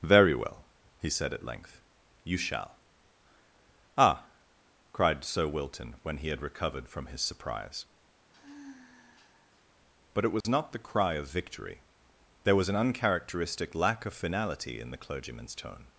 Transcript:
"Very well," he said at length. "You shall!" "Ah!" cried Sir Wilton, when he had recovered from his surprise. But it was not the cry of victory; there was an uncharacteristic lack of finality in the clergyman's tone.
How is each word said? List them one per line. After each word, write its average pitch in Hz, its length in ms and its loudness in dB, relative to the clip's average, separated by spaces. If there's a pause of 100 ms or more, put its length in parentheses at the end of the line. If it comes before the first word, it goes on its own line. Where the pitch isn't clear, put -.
"Very 95 320 10
well," - 340 -4 (320)
he 80 100 -2
said - 240 -2
at - 120 -10
length. 60 360 -12 (420)
"You 90 140 -2
shall!" - 400 -4 (1200)
"Ah!" 107 300 6 (680)
cried 80 300 4
Sir - 240 0
Wilton, 69 560 -6
when 76 140 -6
he 69 100 -6
had 73 140 -4
recovered 71 460 -6
from - 200 -10
his 71 140 -10
surprise. - 640 -8 (2250)
But 104 120 2
it 113 60 4
was 107 180 -2
not 143 240 0
the 120 60 -10
cry 95 340 2
of 73 160 -4
victory; 71 540 -8 (600)
there 101 120 6
was 95 140 4
an 101 60 2
uncharacteristic 95 1000 0
lack 98 300 0
of 101 80 -6
finality 85 680 -4
in 60 120 -10
the 64 60 -10
clergyman's 62 580 -10
tone. 60 320 -14 (120)